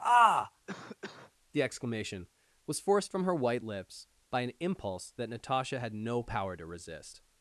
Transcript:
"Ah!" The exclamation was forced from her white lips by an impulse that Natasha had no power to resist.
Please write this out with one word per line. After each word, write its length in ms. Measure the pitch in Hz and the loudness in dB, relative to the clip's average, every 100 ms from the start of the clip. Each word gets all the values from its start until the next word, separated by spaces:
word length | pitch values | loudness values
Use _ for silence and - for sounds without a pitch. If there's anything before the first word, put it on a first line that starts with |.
"Ah!" 480 | 233 240 220 156 110 _ - - - - - - - _ _ | 8 10 10 8 0 _ -14 -12 -12 -14 -14 -16 -20 _ _
The 120 | 147 | 0
exclamation 640 | 131 - 120 113 101 98 87 _ _ _ | 0 -2 -4 -4 -4 -8 -12 _ _ _
was 140 | - 151 | -6 -2
forced 320 | - 202 - | 4 4 4
from 140 | 190 | 0
her 100 | 185 | 2
white 300 | 170 120 120 | 2 2 0
lips 440 | 110 101 90 - - _ _ | -2 -6 -8 -16 -20 _ _
by 120 | 123 | -2
an 100 | 123 - | -2 -2
impulse 540 | 175 190 101 92 - - | -2 -2 -4 -6 -10 -8
that 140 | 117 | -6
Natasha 500 | 117 - 131 127 131 | -6 -2 -2 0 -4
had 160 | 120 | -6
no 300 | 107 113 120 | -6 -2 -2
power 320 | 117 110 98 87 | -2 -4 -4 -6
to 100 | 82 | -10
resist. 560 | 85 - 78 - - _ _ | -12 -12 -14 -14 -20 _ _